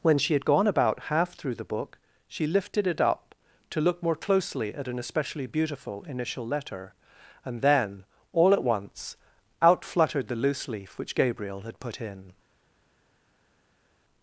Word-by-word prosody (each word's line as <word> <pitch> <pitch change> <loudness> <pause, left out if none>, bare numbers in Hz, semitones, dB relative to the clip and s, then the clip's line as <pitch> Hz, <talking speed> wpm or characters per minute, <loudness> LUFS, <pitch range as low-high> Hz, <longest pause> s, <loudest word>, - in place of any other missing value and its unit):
When 160 -3 +5
she 145 +4 +2
had 140 -1 +1
gone 150 +8 +5
about 210 - +3
half 170 +3 +1
through 130 -6 -4
the - - -8
book, - - -6 0.3
she 155 - -3
lifted 200 +3 +1
it 170 -3 -1
up - - +1 0.3
to 155 - -2
look 175 +2 +2
more 165 -1 +1
closely 185 - 0
at 140 -3 -7
an 125 0 -4
especially 140 +3 -3
beautiful 145 -8 -3
initial 125 -2 -5
letter, 105 -9 -5 0.5
and 120 -2 -6
then, 125 -9 +3 0.3
all 175 +3 +7
at 200 - +3
once, 105 -5 -2 0.5
out 170 +2 +7
fluttered 150 -5 +1
the 125 - -3
loose 140 +4 0
leaf 105 -6 -8
which - - -6
Gabriel 105 -6 0
had 115 +2 -12
put 120 -3 -8
in. 95 -4 -10
140 Hz, 160 wpm, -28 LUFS, 115-165 Hz, 0.5 s, all